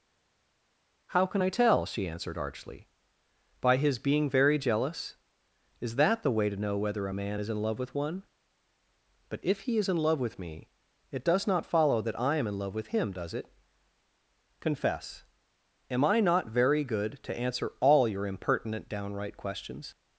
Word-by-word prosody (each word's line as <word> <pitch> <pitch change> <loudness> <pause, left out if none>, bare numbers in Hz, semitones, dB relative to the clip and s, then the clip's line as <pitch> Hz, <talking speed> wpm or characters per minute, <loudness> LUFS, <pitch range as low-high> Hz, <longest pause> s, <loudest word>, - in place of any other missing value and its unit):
"How 185 0 +3
can 190 -1 0
I 185 - +3
tell?" 235 +3 +4
she 100 -5 -4
answered 85 0 -7
archly. - - -8 0.7
"By 125 0 +5
his 140 -2 +1
being 145 +2 +2
very 140 +3 +5
jealous? 135 +3 -2 0.6
Is 120 0 -5
that 225 +11 +4
the 140 - +3
way 110 -2 +2
to 100 - -6
know 100 0 -2
whether 105 -1 -2
a - - -5
man 100 +1 -4
is 105 - -4
in 105 -2 -3
love 110 +3 -2
with 125 +2 -6
one? 155 +7 -3 1.0
But - - -6
if 195 +1 0
he 235 -4 -1
is 205 - +1
in 185 - +2
love 155 -2 +2
with 120 -3 -3
me, 80 -4 -11 0.4
it 130 -2 -6
does 185 +5 +2
not 180 -4 +1
follow 150 -9 +3
that 115 0 -4
I 135 +5 +2
am 135 -8 0
in 100 -1 -4
love 100 -1 -5
with 110 0 -5
him 100 -3 -1
does 85 -2 -8
it? - - -8 1.0
Confess. - - -3 0.7
Am 125 +2 +1
I 205 +9 +5
not 180 - +3
very 130 +6 +3
good 110 +1 -4
to - - -6
answer 125 +1 -2
all 135 -2 +7
your 100 -1 -3
impertinent 110 +3 -2
downright 100 0 -6
questions? 100 0 -8
125 Hz, 180 wpm, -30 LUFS, 105-150 Hz, 1.0 s, all